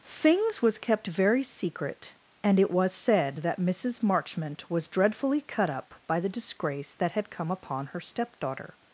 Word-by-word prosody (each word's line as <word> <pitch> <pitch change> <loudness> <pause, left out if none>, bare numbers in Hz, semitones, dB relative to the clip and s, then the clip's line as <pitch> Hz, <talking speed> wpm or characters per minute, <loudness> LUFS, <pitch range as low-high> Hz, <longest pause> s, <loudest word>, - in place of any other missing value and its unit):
Things 375 - +3
was 220 -2 +4
kept 220 -1 +1
very 200 +7 +3
secret, 270 - -5 0.3
and 200 -2 +5
it 195 - +5
was 185 +1 +3
said 185 - +2
that 170 +4 -2
Missus 190 +7 -1
Marchmont 170 -6 -1
was 170 -1 -1
dreadfully 215 - +2
cut 205 - 0
up 130 -2 -7
by 165 +2 +1
the 195 - -1
disgrace 150 -9 -4
that 175 -2 -1
had 210 0 -3
come 170 +1 -5
upon 140 -7 -5
her 175 - -8
stepdaughter. 235 - -6
190 Hz, 170 wpm, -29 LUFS, 170-225 Hz, 0.3 s, and